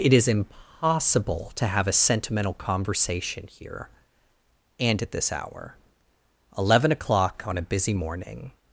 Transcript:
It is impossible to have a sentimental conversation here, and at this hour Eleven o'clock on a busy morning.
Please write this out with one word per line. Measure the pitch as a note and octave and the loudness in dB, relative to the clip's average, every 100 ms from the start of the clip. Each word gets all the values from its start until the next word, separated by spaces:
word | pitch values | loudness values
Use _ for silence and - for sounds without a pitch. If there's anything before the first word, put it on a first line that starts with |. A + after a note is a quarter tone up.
It | C#3+ | 8
is | B2+ A#2 | 6 6
impossible | G#2+ G2+ - - - D#3+ D#3+ - A#2 G2+ E2 - | 0 -2 -10 -20 -2 0 0 2 0 0 -4 -6
to | - A2 | -4 -2
have | G2 F#2+ | 0 2
a | |
sentimental | - - A2+ - G#2+ G2+ | 2 2 2 0 -2 -2
conversation | - - F#2+ G2 G2 - F2+ - - | -4 -4 -2 -2 -2 -2 -4 -6 -10
here, | - - - - - _ _ _ _ _ _ _ _ - | -14 -16 -14 -14 -14 _ _ _ _ _ _ _ _ -4
and | B2 G#2 | -2 0
at | A#2 | -4
this | - - | -4 -4
hour | D2 - - - - _ _ _ _ _ _ _ - | -6 -8 -14 -16 -18 _ _ _ _ _ _ _ -2
Eleven | G2 A#2 D#3 | 4 6 6
o'clock | D3+ - G#2 F#2 - | 0 2 2 2 -2
on | G#2 | -6
a | F2+ | -6
busy | E2+ F#2+ - | -4 -2 0
morning. | G2+ E2 F2 G2 A2+ C3 _ _ | -2 -4 -8 -10 -14 -16 _ _